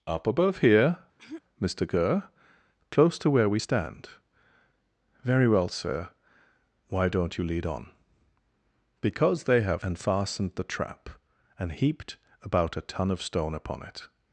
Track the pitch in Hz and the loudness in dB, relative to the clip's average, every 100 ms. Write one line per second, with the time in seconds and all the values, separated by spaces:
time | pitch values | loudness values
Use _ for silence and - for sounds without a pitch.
0 | - 82 - 120 190 190 123 107 139 175 | -6 -4 -2 2 0 4 6 6 6 0
1 | _ _ - 311 _ _ 95 - 87 90 | _ _ -16 -16 _ _ -6 -4 -2 0
2 | 87 185 - _ _ _ _ _ _ - | 2 0 -4 _ _ _ _ _ _ 4
3 | 165 - 156 139 104 104 - 123 78 - | 4 4 0 2 2 0 -2 -2 -4 -12
4 | - - _ _ _ _ _ _ _ _ | -20 -20 _ _ _ _ _ _ _ _
5 | _ _ 120 127 123 104 90 - 85 73 | _ _ 0 4 6 4 2 -4 -6 -6
6 | 87 _ _ _ _ _ _ _ _ 95 | -8 _ _ _ _ _ _ _ _ 0
7 | 92 92 85 - 85 85 85 65 - _ | 0 0 -2 -4 -2 -2 -4 -8 -12 _
8 | _ _ _ _ _ _ _ _ _ _ | _ _ _ _ _ _ _ _ _ _
9 | 107 - 160 175 - 123 101 87 95 87 | -4 2 2 2 2 2 2 -2 -2 -4
10 | - 95 98 - 95 - - - - - | -2 -2 -2 -4 -4 -4 -8 -6 -8 -8
11 | - - _ _ _ - 90 78 139 156 | -18 -20 _ _ _ -8 -8 -2 -2 -2
12 | - - _ _ 98 90 82 - - - | -14 -18 _ _ -2 0 0 -4 -10 -4
13 | 95 92 - 90 80 78 - - - - | -2 -2 -4 -4 -4 -6 -8 -12 -12 -18
14 | - _ _ | -20 _ _